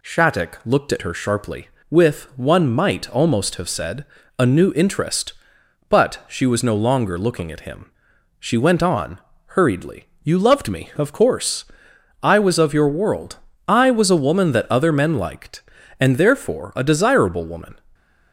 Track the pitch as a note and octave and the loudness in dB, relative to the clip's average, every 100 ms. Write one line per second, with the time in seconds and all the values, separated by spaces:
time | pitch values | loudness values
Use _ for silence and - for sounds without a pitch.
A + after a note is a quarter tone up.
0 | - - E3 G2+ E2+ - A2+ C#3 C#3 - | -6 0 0 0 -6 -8 -2 -2 0 -4
1 | F2+ E2+ - G#2 F2 C2 - _ _ D#3 | -4 -8 -4 -4 -4 -12 -14 _ _ 2
2 | D#3+ - - C3 B2+ F3+ D3 A#2 F#3 F#2+ | 4 0 -14 -6 0 2 2 0 -2 -4
3 | - B2 E3 A2 - - F2 - D#2+ A#2+ | -6 0 0 0 -4 -8 -10 -8 -8 -10
4 | - _ _ - B2+ C#3+ F#3+ - G3 - | -16 _ _ -2 2 4 2 2 -2 -2
5 | - - - - _ _ _ _ _ - | -6 -8 -8 -16 _ _ _ _ _ 2
6 | E3+ - - - C3 A#2 B2 G#2 A2+ C3+ | 2 -4 -16 -4 0 0 0 0 0 0
7 | G#2 F2 A2 - E2 D2+ - G#1+ - _ | -2 -2 -4 -6 -12 -12 -16 -18 -20 _
8 | _ _ _ _ - B2 D3+ F3 F3 B2 | _ _ _ _ -4 0 2 2 0 -2
9 | B1+ F2+ _ _ _ - D#3+ F2+ C#2 - | -6 -12 _ _ _ 0 0 0 -10 -18
10 | _ _ C#3 F3+ A3 C#4 - E2 - - | _ _ -2 0 2 2 0 -8 -8 -6
11 | C#3+ - A#3+ - - - - - _ _ | -6 0 0 2 -6 -8 -12 -20 _ _
12 | _ _ D3 G#3 G3 E3+ D#3 D3+ D3 D3+ | _ _ 2 4 2 2 2 2 0 0
13 | G#3 F#2 E2+ - - _ - G#3+ C4 A3+ | -2 -4 -8 -20 -20 _ 0 2 4 2
14 | F#3+ F3+ C3 F#3 F3+ A#2 - A#2+ E3 C#3+ | 2 2 2 2 2 0 2 0 2 2
15 | D3+ C#3+ E2 C#2 - - _ - - - | 0 -2 -4 -10 -20 -20 _ -20 -20 0
16 | C3 B2+ G3 C4+ - - D#2 - C3 D#3 | 0 4 4 2 -2 -8 -8 -4 0 2
17 | A3 C4+ G#2 F2 E2 E2+ E2 - _ _ | 2 2 2 -2 -8 -12 -14 -20 _ _
18 | _ _ _ | _ _ _